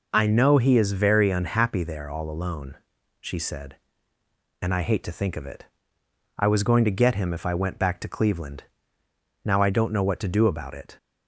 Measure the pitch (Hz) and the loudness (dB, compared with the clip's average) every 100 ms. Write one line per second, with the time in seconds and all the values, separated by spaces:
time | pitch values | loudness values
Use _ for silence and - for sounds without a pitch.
0 | _ 107 107 110 135 147 127 123 101 95 | _ 0 4 4 6 4 4 4 4 2
1 | 101 107 101 90 87 113 117 95 80 76 | 4 4 4 2 -2 0 0 -2 -4 -6
2 | 73 76 78 78 87 78 67 - _ _ | -8 -6 -6 -4 -4 -6 -10 -16 _ _
3 | _ _ - 87 - 71 71 - _ _ | _ _ -8 -6 -6 -10 -12 -18 _ _
4 | _ _ _ _ _ _ 90 90 85 113 | _ _ _ _ _ _ -4 -2 0 -2
5 | - - 98 80 69 - - _ _ _ | -2 -4 -4 -4 -10 -14 -18 _ _ _
6 | _ _ _ - 104 104 101 120 113 95 | _ _ _ -2 0 2 2 2 2 2
7 | 123 104 90 85 87 87 95 - 92 87 | 2 2 -4 -2 -2 -2 -4 -2 -2 -2
8 | 87 - 110 85 73 67 - _ _ _ | -10 -2 0 0 -6 -10 -16 _ _ _
9 | _ _ _ _ 107 101 101 101 110 104 | _ _ _ _ -2 2 2 0 0 0
10 | 98 92 95 98 110 80 69 69 - - | -2 -2 -2 2 2 0 -10 -14 -16 -20
11 | _ _ | _ _